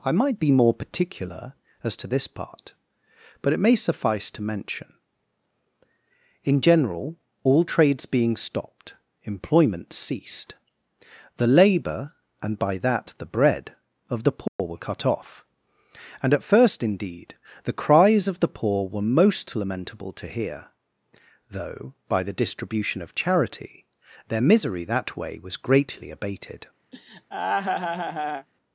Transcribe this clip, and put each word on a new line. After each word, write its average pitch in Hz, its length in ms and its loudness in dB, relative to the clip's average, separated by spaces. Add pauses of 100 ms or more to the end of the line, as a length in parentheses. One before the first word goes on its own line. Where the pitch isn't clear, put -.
I 135 80 0
might 233 280 0
be 147 120 2
more 120 220 6
particular 101 800 -6 (300)
as 110 140 -2
to - 100 -10
this 127 200 -2
part, - 460 -14 (680)
but 139 120 0
it 160 60 -2
may 220 160 4
suffice - 560 -2
to - 100 -12
mention - 520 -8 (1500)
in 139 180 2
general, 139 560 2 (260)
all 139 200 6
trades 147 440 2
being 117 280 2
stopped, - 600 -8 (280)
employment 107 680 0
ceased: - 640 -6 (800)
the 120 80 0
labour, 143 680 4 (280)
and 104 160 -4
by 98 220 -2
that 123 400 -2
the - 80 -10
bread, 110 480 0 (340)
of 117 140 -6
the 135 80 2
poor - 360 -8
were 85 120 -10
cut - 260 -6
off; - 400 -4 (800)
and 135 100 2
at 131 80 2
first 233 400 4
indeed 98 540 -6 (300)
the - 80 -4
cries 190 540 4
of 185 120 -6
the - 80 2
poor 101 420 -4
were 104 300 0
most - 360 2
lamentable 95 580 -6
to - 120 -12
hear, 85 440 -8 (760)
though 90 460 -12 (140)
by 95 160 0
the 92 180 -6
distribution 107 640 -4
of 82 100 -16
charity - 720 -2 (440)
their 113 120 -2
misery 131 420 2
that 113 320 -4
way 82 220 -8
was 90 200 -10
greatly 135 520 0
abated. - 560 -10 (2000)